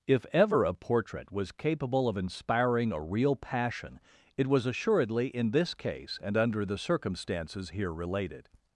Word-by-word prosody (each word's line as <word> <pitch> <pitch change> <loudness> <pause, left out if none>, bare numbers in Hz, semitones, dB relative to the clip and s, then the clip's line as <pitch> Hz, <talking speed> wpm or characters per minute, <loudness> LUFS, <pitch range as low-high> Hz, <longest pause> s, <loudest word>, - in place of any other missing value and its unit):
If 135 -4 +4
ever 210 +6 +6
a - - +1
portrait 120 -4 -2
was 100 -1 -4
capable 135 -4 0
of 110 - -3
inspiring 115 +5 +1
a 75 - -4
real 115 - +2
passion, 120 -3 -4 0.4
it 135 0 +1
was 135 -2 +4
assuredly 125 - +2
in 120 -4 -1
this 160 +6 +2
case - - -6
and 100 +1 -3
under 110 -2 +2
the 100 +1 -3
circumstances 95 - -3
here 95 -2 -4
related. 90 +2 -5
115 Hz, 160 wpm, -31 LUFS, 100-130 Hz, 0.4 s, ever